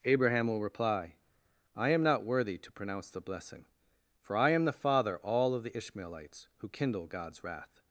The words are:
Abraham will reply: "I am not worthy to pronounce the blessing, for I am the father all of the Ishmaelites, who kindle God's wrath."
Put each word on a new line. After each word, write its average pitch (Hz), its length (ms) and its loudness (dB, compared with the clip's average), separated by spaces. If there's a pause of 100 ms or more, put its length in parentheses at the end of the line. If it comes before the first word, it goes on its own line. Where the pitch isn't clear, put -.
Abraham 123 440 4
will 110 140 -2
reply: 101 540 -2 (600)
"I 113 140 0
am 160 120 4
not 147 220 4
worthy 110 340 0
to - 140 -16
pronounce 98 380 -8
the 92 120 -8
blessing, 87 440 -10 (540)
for - 160 -6
I 123 140 4
am 165 160 4
the 147 80 2
father 127 460 2
all 123 340 2
of 120 100 -4
the 117 140 -8
Ishmaelites, 85 720 -10 (100)
who 107 120 -12
kindle 101 400 -4
God's 85 360 -10
wrath." 82 380 -12 (100)